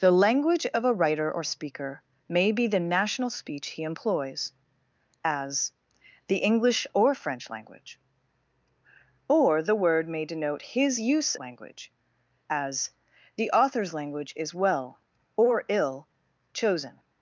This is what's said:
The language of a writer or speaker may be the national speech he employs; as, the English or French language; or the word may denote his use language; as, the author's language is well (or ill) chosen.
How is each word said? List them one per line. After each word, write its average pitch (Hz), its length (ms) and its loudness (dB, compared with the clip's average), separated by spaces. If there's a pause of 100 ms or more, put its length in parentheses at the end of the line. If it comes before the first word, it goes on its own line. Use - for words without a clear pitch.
The 180 180 8
language 285 540 4
of 226 100 0
a 247 120 2
writer 156 360 2
or 160 120 -4
speaker 139 580 -8 (260)
may 180 240 2
be 220 140 2
the 202 140 2
national 190 500 0
speech - 480 -10
he 160 60 -6
employs; 156 680 -4 (720)
as, 139 500 -4 (520)
the 190 120 0
English 226 560 2
or 240 220 4
French 131 340 -8
language; - 500 -16 (1300)
or 214 340 4
the 196 140 2
word 165 320 2
may 160 180 -4
denote 151 380 -4
his 262 380 -2
use 277 380 0
language; - 540 -16 (560)
as, 139 420 -4 (460)
the 220 140 -2
author's 220 420 2
language 147 420 -8
is 156 180 -6
well 175 460 -2 (380)
(or 233 320 4
ill) 147 400 -2 (440)
chosen. 165 460 -2 (220)